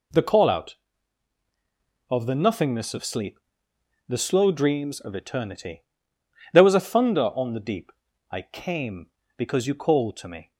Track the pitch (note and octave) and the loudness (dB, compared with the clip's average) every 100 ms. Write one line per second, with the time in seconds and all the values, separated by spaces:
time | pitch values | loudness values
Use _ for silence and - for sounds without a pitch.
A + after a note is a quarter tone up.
0 | _ E3+ - G#3+ E3 F2 - - _ _ | _ -2 2 4 4 2 -6 -20 _ _
1 | _ _ _ _ _ _ _ _ _ _ | _ _ _ _ _ _ _ _ _ _
2 | _ B2 A#2 C3+ F#3+ - D3 A#2 G#2+ - | _ -2 0 0 0 2 -2 -2 -6 -8
3 | - A2+ G#2+ _ _ _ _ _ _ _ | -6 -6 -8 _ _ _ _ _ _ _
4 | - B2 - F#3 G3+ D3+ C#3+ C#3+ C#3+ C3+ | -8 -6 0 2 2 2 0 0 -6 -8
5 | A2 G2 - C3 G#2+ F2+ F#2 E2 _ _ | -10 -10 -6 -6 -6 -10 -12 -12 _ _
6 | _ _ _ _ - E3 F#3+ F#3+ - A3+ | _ _ _ _ 4 8 8 6 2 0
7 | B3+ E3+ A#2 - B2+ A2+ G2+ F#2+ - _ | 2 2 0 0 -4 -4 -6 -8 -8 _
8 | _ _ _ F#2 - - - E3+ B2 F#2 | _ _ _ -12 -12 -12 -8 -6 -6 -10
9 | D#2+ _ _ _ B2 C3+ A#2+ C#3+ - D3+ | -16 _ _ _ -4 -2 -2 -4 0 0
10 | A2+ - F#2 E2 - | 0 -8 -16 -16 -18